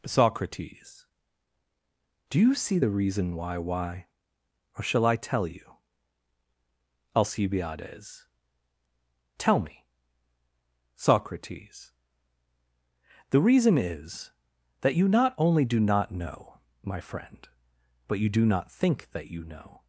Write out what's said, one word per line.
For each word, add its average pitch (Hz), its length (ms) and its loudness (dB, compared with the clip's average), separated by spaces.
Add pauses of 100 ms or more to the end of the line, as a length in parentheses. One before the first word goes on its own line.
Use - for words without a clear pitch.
SOCRATES: - 1000 -2 (1300)
Do 139 80 2
you 247 160 4
see 190 240 -2
the 131 120 2
reason 98 460 -2
why 87 220 -6
why, 87 500 -6 (720)
or - 60 -8
shall 117 220 0
I 117 120 2
tell 110 280 -4
you? - 340 -12 (1400)
ALCIBIADES: 95 1080 -4 (1120)
Tell 202 200 2
me. - 300 -10 (1040)
SOCRATES: - 960 -2 (1400)
The 139 100 6
reason 226 360 6
is, 80 540 -6 (520)
that 139 120 2
you 185 140 2
not 247 300 2
only 160 260 4
do 117 140 0
not 101 320 2
know, - 480 -10 (240)
my 95 180 -6
friend, - 480 -14 (580)
but 101 120 -4
you 107 100 0
do 113 160 2
not 98 260 2
think - 420 -2
that 80 160 -10
you 82 180 -10
know. - 440 -18